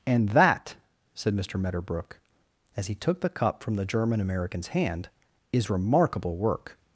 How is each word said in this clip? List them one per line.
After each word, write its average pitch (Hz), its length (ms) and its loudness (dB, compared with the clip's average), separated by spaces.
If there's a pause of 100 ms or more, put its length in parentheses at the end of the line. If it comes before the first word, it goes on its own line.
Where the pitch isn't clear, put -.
"And 117 220 4
that," 143 480 4 (360)
said - 220 -2
Mister 98 240 -4
Medderbrook 90 600 -4 (560)
as 98 120 -8
he 107 80 -6
took 180 260 -2
the 180 80 -2
cup - 320 -2
from 110 140 -2
the 98 100 -2
German 113 340 0
American's 92 500 -4
hand, 87 400 -4 (440)
"is 120 160 0
remarkable 98 680 2
work. - 420 -2 (160)